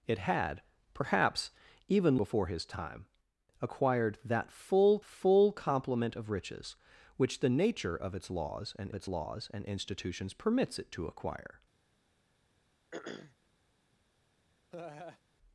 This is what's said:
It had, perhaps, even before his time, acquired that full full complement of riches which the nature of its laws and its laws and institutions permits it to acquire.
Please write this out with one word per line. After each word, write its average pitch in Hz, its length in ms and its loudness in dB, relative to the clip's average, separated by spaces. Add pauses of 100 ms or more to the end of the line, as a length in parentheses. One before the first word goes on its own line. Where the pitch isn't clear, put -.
It 110 120 0
had, 95 420 0 (320)
perhaps, - 580 2 (360)
even 175 300 6
before 104 300 2
his 80 200 -4
time, 78 400 -10 (540)
acquired 123 640 0
that 113 280 -2
full 202 520 4
full 196 480 6
complement 127 640 0
of 107 140 -8
riches - 440 -6 (420)
which 127 220 2
the 131 100 2
nature 127 460 2
of 92 200 -6
its 92 140 -8
laws 78 480 -6
and 98 180 -8
its 95 140 -8
laws 90 460 -6
and 101 140 -8
institutions 95 680 -6
permits 233 440 0
it - 140 -12
to 82 140 -6
acquire. - 540 -10 (4000)